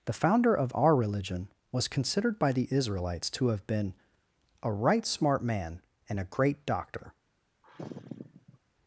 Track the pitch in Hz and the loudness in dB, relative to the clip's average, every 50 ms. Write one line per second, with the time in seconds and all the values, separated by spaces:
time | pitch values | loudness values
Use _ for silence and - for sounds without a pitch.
0 | _ - 120 - - 160 208 240 240 - 214 - 135 123 - - 131 160 156 131 | _ -6 -2 0 2 4 4 4 4 4 2 2 0 -2 0 4 4 6 6 6
1 | 113 104 101 101 95 - 92 90 92 - _ _ _ _ - 127 - - - 143 | 4 2 0 -2 -4 -4 -4 -6 -6 -8 _ _ _ _ -4 -4 -4 -2 -2 -2
2 | 127 - - 196 214 240 214 - 160 139 127 131 123 - 131 139 131 113 101 92 | -2 0 -2 0 0 0 0 0 0 2 2 0 0 2 0 0 0 0 -2 -2
3 | 87 87 87 82 - - - - 131 120 113 98 - - 110 107 104 95 90 _ | -2 -4 -4 -4 -6 -8 -4 0 0 0 0 -2 -2 -2 -2 -2 -2 -4 -6 _
4 | _ _ _ _ _ _ _ _ _ _ _ _ - 120 104 101 110 147 208 233 | _ _ _ _ _ _ _ _ _ _ _ _ -6 -4 -2 2 2 4 4 2
5 | 226 - - - 165 143 139 - 123 117 113 101 87 82 82 90 _ _ _ _ | 0 -4 -2 0 2 2 2 2 0 -2 -2 -2 -4 -6 -10 -12 _ _ _ _
6 | _ - 98 98 92 - - - 131 143 143 - _ - 113 90 - - - - | _ -6 -4 -4 -4 -4 0 2 2 2 2 -2 _ -2 -2 -2 -4 -8 -12 -14
7 | - - _ _ _ _ _ _ _ _ _ _ _ - - - - - - - | -14 -14 _ _ _ _ _ _ _ _ _ _ _ -20 -16 -14 -14 -12 -12 -14
8 | - - - - - - _ - _ - - _ _ _ _ _ _ | -14 -16 -16 -16 -16 -20 _ -20 _ -20 -20 _ _ _ _ _ _